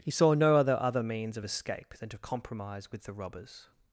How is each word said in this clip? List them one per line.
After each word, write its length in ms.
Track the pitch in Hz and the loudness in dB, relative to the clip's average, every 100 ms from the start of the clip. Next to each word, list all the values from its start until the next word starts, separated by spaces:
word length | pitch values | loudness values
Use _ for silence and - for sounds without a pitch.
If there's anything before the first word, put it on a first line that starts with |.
He 100 | - | -6
saw 220 | - 160 | 4 4
no 220 | 151 156 | 6 6
other 200 | 151 135 127 | 6 6 2
other 240 | 127 127 | 2 0
means 340 | 113 113 110 110 | -2 -4 -6 -6
of 80 | |
escape 520 | 104 - - 101 - | -8 -8 -6 -8 -10
than 140 | - 113 | -14 -12
to 80 | 110 | -12
compromise 720 | - 127 - 110 101 101 - | -8 -8 -6 -8 -8 -10 -12
with 100 | 101 | -14
the 100 | - | -12
robbers. 540 | 101 92 90 - - - _ _ | -10 -10 -10 -16 -20 -20 _ _